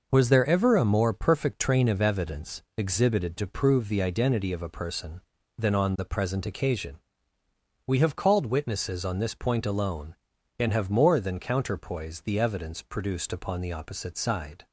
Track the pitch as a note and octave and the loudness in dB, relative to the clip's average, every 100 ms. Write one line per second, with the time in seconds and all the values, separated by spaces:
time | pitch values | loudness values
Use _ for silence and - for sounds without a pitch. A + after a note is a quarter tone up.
0 | _ C3 A#2+ C3 B2+ F3+ B3 G#3+ A2 G#2 | _ 4 6 6 6 2 4 4 4 4
1 | A#2 - - D#3+ C#3+ - - C3 B2 G2 | 2 2 2 2 0 -2 2 4 4 4
2 | G#2+ G2 E2+ D#2+ D2 - _ - F#2+ F2+ | 2 2 -4 -6 -10 -14 _ -6 -4 2
3 | B2 A2 F2 E2 G2 - C#3 C3 G#2+ G2+ | 2 2 -2 -4 -6 0 2 2 2 0
4 | F#2 F2+ C3 A#2 F#2+ F2 E2+ - E2+ - | 0 0 2 2 0 -4 -6 -6 -6 -6
5 | D#2+ E2+ _ _ _ - G#2+ G2+ G2 F#2+ | -8 -12 _ _ _ -2 0 2 2 0
6 | F#2 - F#2+ F#2+ G2+ - C3+ A#2 E2+ D2+ | -4 -2 -2 -2 -4 -2 -2 -2 -6 -12
7 | _ _ _ _ _ _ _ _ - C3 | _ _ _ _ _ _ _ _ -2 2
8 | D#3 - F#3+ G#3 A#2+ C3 C3+ G#2 - F2+ | 2 2 2 2 2 -2 -2 -4 -4 -4
9 | F#2 F#2 A2+ - B2 A#2 G#2+ G2+ G2 D#2+ | -4 -2 -4 -2 -2 -2 -2 -2 -2 -4
10 | D2+ - _ _ _ - A#2+ G#2+ F#2+ G#2+ | -10 -16 _ _ _ -4 0 0 0 4
11 | D#3 D3+ F#2+ F2+ - B2+ - F#2+ - E2+ | 4 4 0 -6 -2 -2 -2 -6 -6 -8
12 | D#2+ D#2+ - G2+ A#2 G2 D#2+ D#2+ - A2+ | -8 -8 -4 0 0 -2 -8 -10 -8 -6
13 | G2 F2+ - F#2 - F2+ F2+ D#2+ - F#2+ | -4 -4 -6 -6 -6 -4 -4 -8 -10 -10
14 | F2+ - - G2+ D2 D2+ - | -10 -6 -2 -2 -6 -16 -20